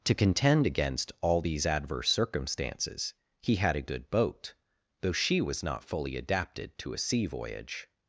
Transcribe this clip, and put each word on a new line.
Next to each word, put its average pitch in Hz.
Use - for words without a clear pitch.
To 110
contend 139
against 69
all 85
these 80
adverse 73
circumstances, -
he 117
had 90
a 73
good 67
boat, -
though 92
she 180
was 71
not 73
fully 69
adapted -
to -
a -
sea 117
voyage. 57